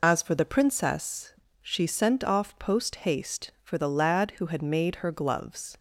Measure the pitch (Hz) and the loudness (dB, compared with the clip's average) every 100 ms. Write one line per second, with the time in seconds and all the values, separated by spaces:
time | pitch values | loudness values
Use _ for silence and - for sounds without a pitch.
0 | 165 170 - 160 156 - 277 - 147 147 | 6 4 2 0 2 4 4 2 -2 -2
1 | - - - _ _ _ - - 165 - | -6 -10 -14 _ _ _ -8 -2 -2 2
2 | 214 254 - 196 202 - - 214 - - | 2 2 2 0 -2 -6 0 0 0 -4
3 | 190 135 - - - _ - 165 143 143 | -2 -2 -4 -10 -10 _ -6 -2 0 2
4 | 160 175 208 - 165 160 147 156 170 - | 2 2 0 -2 -4 -2 0 0 0 -2
5 | 175 156 143 120 - - - - | -6 -2 -2 -2 -6 -12 -14 -14